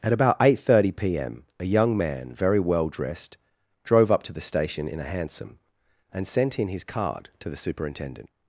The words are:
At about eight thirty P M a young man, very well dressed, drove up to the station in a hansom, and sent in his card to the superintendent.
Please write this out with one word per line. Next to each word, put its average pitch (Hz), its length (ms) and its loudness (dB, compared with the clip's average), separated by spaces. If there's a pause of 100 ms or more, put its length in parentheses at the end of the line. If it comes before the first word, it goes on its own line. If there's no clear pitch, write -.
At 110 100 2
about 120 280 4
eight 131 160 8
thirty 104 340 4
P 90 280 -2
M 62 240 -8 (160)
a 90 60 -6
young 110 300 2
man, 67 380 -4
very 95 260 2
well 85 300 0
dressed, 76 480 -8 (460)
drove 113 260 6
up - 140 2
to - 80 -12
the 76 80 -10
station 76 480 -4
in 80 100 -8
a 71 120 -8
hansom, - 500 -8 (500)
and 95 160 -6
sent 131 320 0
in 104 120 -2
his 92 160 -8
card - 420 -6 (120)
to - 100 -8
the 71 80 -8
superintendent. 73 720 -8 (180)